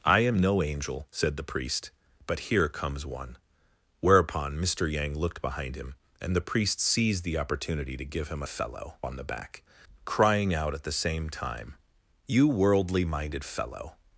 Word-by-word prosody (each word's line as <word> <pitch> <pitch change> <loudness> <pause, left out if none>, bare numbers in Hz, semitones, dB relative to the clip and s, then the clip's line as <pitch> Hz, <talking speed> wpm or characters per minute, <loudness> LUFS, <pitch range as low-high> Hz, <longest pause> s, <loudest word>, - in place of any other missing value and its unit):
"I 110 - +8
am 120 -4 +3
no 95 +1 +4
angel," 75 -1 -5
said 75 - 0
the - - -8
priest, 65 -1 -3 0.3
"but - - -4
here - - +4
comes 70 -1 -6
one;" - - -10 0.6
whereupon 80 -5 +5
Mister 90 -1 +1
Yang 75 -1 -2
looked 85 +3 -4
behind 65 -2 -5
him, 65 0 -10 0.3
and 90 - -3
the 90 0 0
priest 105 -3 +1
seized 110 -6 +3
the 85 -2 -2
opportunity 75 -2 -3
to 65 +4 -10
give 80 -2 -3
him 80 -2 -6
a 70 - -5
fellow - - -7
on 65 - -6
the 65 - -9
back, - - -9 0.4
crying 105 -3 +4
out 75 -3 -1
at 75 - -9
the 75 - -6
same 80 +1 -1
time, - - -8 0.5
"You 135 +6 +6
worldly 95 -6 +3
minded 75 -2 -4
fellow!" - - -7
80 Hz, 175 wpm, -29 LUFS, 75-95 Hz, 0.6 s, I